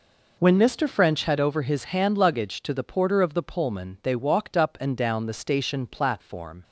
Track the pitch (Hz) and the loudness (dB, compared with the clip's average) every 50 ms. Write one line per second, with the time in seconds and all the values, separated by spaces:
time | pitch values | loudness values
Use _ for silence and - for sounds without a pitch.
0 | _ _ _ _ _ _ _ _ 175 180 180 190 214 254 - - 311 277 - - | _ _ _ _ _ _ _ _ 4 6 6 6 4 4 2 0 -4 -2 2 4
1 | 185 160 156 - - - 147 139 143 147 143 156 135 139 151 135 - - - 185 | 4 4 4 0 0 -2 0 2 0 0 0 -2 -2 -2 -2 -4 -4 -4 -2 0
2 | 190 208 214 202 196 175 143 120 107 101 - - - - 135 127 120 - - 185 | 0 0 2 4 4 2 2 0 -6 -6 -8 -10 -6 -6 -4 -4 -6 -4 -2 -2
3 | 185 185 202 196 185 165 147 175 - - - 180 156 127 104 95 92 92 92 - | 0 2 2 2 0 0 -2 -6 -6 -4 -4 -4 -2 -2 -4 -6 -8 -10 -12 -6
4 | - 131 131 120 123 143 165 208 - - - 175 156 - _ - 135 139 131 117 | -2 -2 -2 0 0 0 0 0 -2 0 0 0 0 0 _ -6 -4 -4 -2 0
5 | 123 117 113 110 113 110 110 - - - 143 139 131 - - 135 127 - - - | 0 0 0 -2 -2 -4 -6 -8 -2 -2 -2 0 0 -4 -4 -6 -6 -8 -4 -2
6 | 143 131 113 - _ _ - 90 85 78 80 92 87 _ | -2 -2 -2 -4 _ _ -12 -10 -10 -12 -12 -16 -18 _